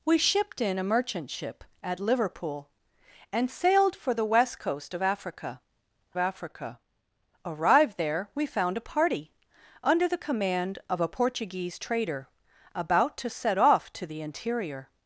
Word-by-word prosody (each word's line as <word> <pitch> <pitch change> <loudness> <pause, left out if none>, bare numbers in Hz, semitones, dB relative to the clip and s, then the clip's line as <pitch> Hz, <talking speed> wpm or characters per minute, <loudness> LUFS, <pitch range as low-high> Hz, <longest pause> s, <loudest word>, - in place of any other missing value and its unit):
We 325 +1 +5
shipped 405 +1 +2
in 190 -4 0
a - - -1
merchant 235 +6 0
ship - - -8 0.2
at 180 0 -4
Liverpool, 180 - -2 0.6
and 240 +4 0
sailed 385 +5 +4
for 250 -4 -2
the 225 -1 0
west 235 +3 +3
coast 145 +4 -5
of 175 - -5
Africa 195 +1 -3 0.6
Africa. 185 +1 -4 0.6
Arrived 190 - +5
there 165 +4 -2
we 300 +1 0
found 185 -8 -1
a 230 - -6
party, 300 - 0 0.5
under 340 +3 +4
the 355 - -1
command 195 - -2
of 180 -1 -2
a 165 - +2
Portuguese 190 -6 -3
trader, 165 - -3 0.5
about 180 - +2
to 240 - -4
set 220 -3 -1
off - - +6
to 180 - -8
the 155 0 -9
interior. 155 - -5
200 Hz, 145 wpm, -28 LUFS, 175-250 Hz, 0.6 s, off